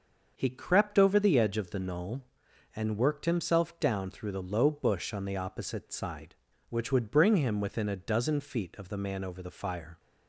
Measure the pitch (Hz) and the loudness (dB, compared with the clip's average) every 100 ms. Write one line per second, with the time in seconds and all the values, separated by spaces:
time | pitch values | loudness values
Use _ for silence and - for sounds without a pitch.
0 | _ _ _ _ 127 127 - 185 208 - | _ _ _ _ -4 -4 2 4 4 4
1 | 196 202 196 135 107 101 95 98 92 90 | 6 6 4 4 4 0 -4 -4 -4 -4
2 | 90 135 - _ _ _ _ - 110 104 | -6 -8 -10 _ _ _ _ -4 -2 0
3 | 131 147 - 175 - 170 165 - 139 104 | 0 0 -2 -2 2 0 0 0 0 0
4 | 95 - 107 95 92 104 143 151 120 95 | -4 -6 -6 -4 -2 2 2 2 0 0
5 | - 101 98 98 92 - - 104 _ - | -4 -6 -4 -4 -4 -8 -8 -8 _ -8
6 | 92 76 78 _ _ _ _ 117 117 131 | -8 -8 -14 _ _ _ _ -6 0 0
7 | 110 143 196 202 135 104 101 - 104 98 | 2 2 4 4 2 -2 -2 -2 -4 -4
8 | - 110 127 147 - 120 90 - 92 101 | 0 0 0 -2 -2 -4 -4 -10 -8 -6
9 | 101 95 95 90 90 - 98 90 78 82 | -4 -4 -6 -8 -10 -8 -6 -6 -10 -18
10 | _ _ | _ _